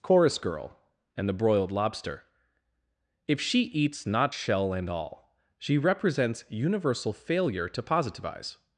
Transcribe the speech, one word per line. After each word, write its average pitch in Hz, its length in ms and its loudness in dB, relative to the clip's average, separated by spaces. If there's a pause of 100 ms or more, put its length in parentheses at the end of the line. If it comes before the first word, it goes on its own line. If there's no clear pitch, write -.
Chorus 175 380 6
girl - 380 -6 (380)
and 101 140 0
the 98 40 0
broiled 101 380 4
lobster. 98 520 -4 (1040)
If 143 120 0
she - 240 2
eats 147 420 -2
not 113 300 0
shell 98 400 0
and 90 160 -4
all 82 400 -8 (300)
she 147 180 0
represents 143 720 0
universal 135 640 -2
failure 135 540 -2
to - 160 -8
positivize. - 760 -4 (180)